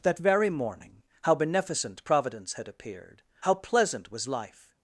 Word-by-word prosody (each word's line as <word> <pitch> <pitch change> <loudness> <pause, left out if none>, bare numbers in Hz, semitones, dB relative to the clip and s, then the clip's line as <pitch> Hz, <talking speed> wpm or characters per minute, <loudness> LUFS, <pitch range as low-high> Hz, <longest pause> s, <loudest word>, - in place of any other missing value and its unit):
That 175 -1 +2
very 195 +3 +4
morning 110 - -7 0.2
how 160 - +6
beneficent 160 - -1
Providence 130 - 0
had - - -11
appeared, - - -15 0.2
how 190 0 +4
pleasant 205 - +1
was 115 +2 -5
life! 135 -1 -8
160 Hz, 150 wpm, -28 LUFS, 115-190 Hz, 0.2 s, how